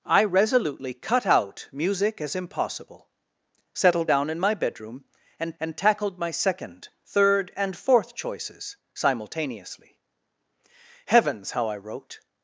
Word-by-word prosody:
I - - +6
resolutely 190 - +1
cut 235 - 0
out 100 - +2
music 195 +9 -1
as 150 0 -4
impossible, 180 -1 -6 0.6
settled 170 -3 +3
down 140 0 +2
in 160 +1 -4
my 200 +4 +2
bedroom, 120 - -5 0.4
and 165 0 -5
and 160 0 -5
tackled 205 -1 +1
my 170 - -2
second, 165 - -3 0.2
third, 200 -1 +3
and 195 -2 -2
fourth 240 +1 +3
choices - - -7 0.2
simultaneously. 125 - -3 1.1
Heavens, 100 -2 +3
how 120 -2 -1
I 105 -1 -4
wrote! 105 +2 -11
170 Hz, 125 wpm, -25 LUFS, 135-200 Hz, 1.1 s, I